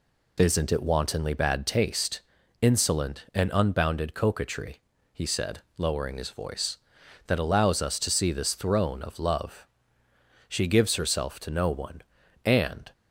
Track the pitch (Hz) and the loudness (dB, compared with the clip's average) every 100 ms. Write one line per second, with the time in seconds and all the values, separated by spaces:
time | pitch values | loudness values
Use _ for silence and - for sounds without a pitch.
0 | _ _ _ - 90 82 76 80 82 80 | _ _ _ 4 4 4 0 0 2 0
1 | 76 80 78 73 76 69 71 120 107 - | 2 -2 -2 0 0 0 0 0 0 -2
2 | - - _ _ _ _ 120 120 - 78 | -6 -6 _ _ _ _ 4 4 2 0
3 | 69 - - 98 92 95 104 92 80 80 | -2 -8 -6 0 2 2 2 2 0 0
4 | 78 - 110 - - - - - _ _ | -6 0 0 0 -6 -6 -10 -14 _ _
5 | _ - 82 - 50 - _ - 80 73 | _ -8 -4 -4 -4 -8 _ -2 -2 0
6 | 69 67 64 - - - - - _ _ | -4 -6 -10 -10 -10 -6 -6 -6 _ _
7 | - - - 82 80 98 104 85 76 - | -20 -20 -4 -2 2 4 4 2 -2 -4
8 | - - 90 71 69 - 92 104 82 65 | -2 0 0 0 -4 -4 0 2 0 -4
9 | 82 - 85 78 73 - - _ _ _ | -10 -4 -2 -2 -4 -14 -20 _ _ _
10 | _ _ _ _ _ - 104 110 107 - | _ _ _ _ _ -2 4 4 4 0
11 | 80 - 67 - - 80 90 69 69 - | -2 -2 -4 -6 -6 0 0 -2 -8 -12
12 | - _ _ _ - 123 76 - - _ | -20 _ _ _ 2 2 2 -6 -16 _
13 | _ | _